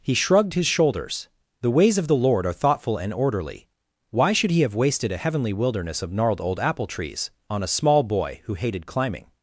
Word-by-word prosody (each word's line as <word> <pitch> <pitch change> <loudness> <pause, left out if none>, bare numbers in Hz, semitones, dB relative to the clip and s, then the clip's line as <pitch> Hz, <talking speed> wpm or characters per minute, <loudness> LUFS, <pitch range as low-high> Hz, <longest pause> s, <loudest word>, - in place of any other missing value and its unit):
He 130 - -1
shrugged 190 - +4
his 175 -1 +1
shoulders. 155 -2 +1 0.3
"The 120 - +1
ways 200 - +5
of 170 - -3
the 155 - +4
Lord 125 -8 +2
are 90 -1 -4
thoughtful 130 -1 +1
and 100 +3 -6
orderly. 135 +3 -3 0.4
Why 130 - +3
should 220 0 +3
He 170 -1 +3
have 130 -9 +1
wasted 125 -1 0
a 90 - -4
heavenly 150 - -2
wilderness 100 -6 -3
of 95 -1 -8
gnarled 110 0 0
old 90 +1 -4
apple - - -1
trees - - -6 0.2
on 105 -2 -4
a 90 - 0
small 150 -1 +5
boy 105 -3 -3
who 110 - -6
hated 100 -6 -5
climbing?" 130 +6 -4
125 Hz, 210 wpm, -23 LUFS, 105-155 Hz, 0.4 s, ways